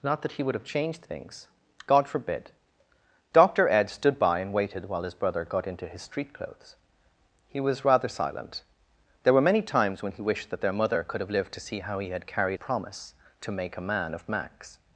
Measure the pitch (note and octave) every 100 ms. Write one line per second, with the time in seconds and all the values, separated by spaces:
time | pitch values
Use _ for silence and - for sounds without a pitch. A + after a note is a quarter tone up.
0 | C#3 D3+ D3+ - C3+ A2 - D3 D#3+ D#3+
1 | - D2 - - - _ _ _ - C#3
2 | C#3 D3 A#2 E2 - _ _ _ _ _
3 | _ _ _ D#3+ F#3+ - F3 G#2+ G#2 -
4 | C#3+ C3+ F#2 E2+ G2 G#2 G2+ F#2+ F#2+ F2+
5 | F2+ - G2 E2+ E2 F#2+ F#2 F2+ E2+ G2
6 | - - C#3+ - - - - - _ _
7 | _ _ _ _ _ C#3 C3+ C3 C#3 B2+
8 | B2 - D2 - - - _ _ _ _
9 | _ _ B2+ C3 D3+ G#3+ - C3+ G2+ F#2+
10 | G2+ F2 G#2 G#2 - - G2+ G2+ A2 E2+
11 | E2+ G#2 G2 G2+ F#2+ - - G#2 F#2 G2
12 | F#2+ F2+ - - F#2+ F#2+ - G#2+ F2+ -
13 | - _ - _ - G2 F2+ - F#2 G#2
14 | E2 E2 - G#2+ C#2 _ - - _